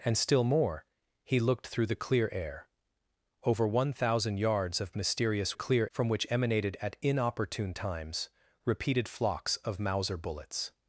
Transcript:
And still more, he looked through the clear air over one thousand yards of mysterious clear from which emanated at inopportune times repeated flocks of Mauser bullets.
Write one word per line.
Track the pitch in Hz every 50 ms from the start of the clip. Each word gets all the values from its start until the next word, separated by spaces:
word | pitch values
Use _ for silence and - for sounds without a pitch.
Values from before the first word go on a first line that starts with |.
| -
And | 123 113
still | - - - 143 127 120
more, | 120 139 160 143 98 78 76 - _ _ _ _ _ _ _ _
he | - 131 127
looked | 117 120 127 - -
through | - - - 117
the | 107 117
clear | - - - 131 123 113 104
air | - 98 82 76 71 76 - _ _ _ _ _ _ _ _ _ _ _ _ _ _ _ -
over | 123 113 110 113
one | 107 104 120 135 147
thousand | 131 - 127 117 117 113 107 113 101
yards | 98 107 110 107 101 95 90 87 -
of | 104 90 -
mysterious | 104 92 - - - 117 113 107 101 98 - -
clear | - - - 131 120 110 -
from | - - 123 117
which | 110 104 - -
emanated | 120 123 127 117 113 110 101 101 95 -
at | - 104 - _
inopportune | - 143 139 139 120 117 - - 107 - - - 107 95 87
times | - - 98 87 82 78 80 82 - - - _ _ _ _ _ _ _
repeated | 117 110 - - 143 131 127 110 -
flocks | - - 117 104 87 - _ - - -
of | - 117 98 87
Mauser | 101 98 95 98 95 - 98
bullets. | 82 80 85 78 73 - _ - - - - _ _ _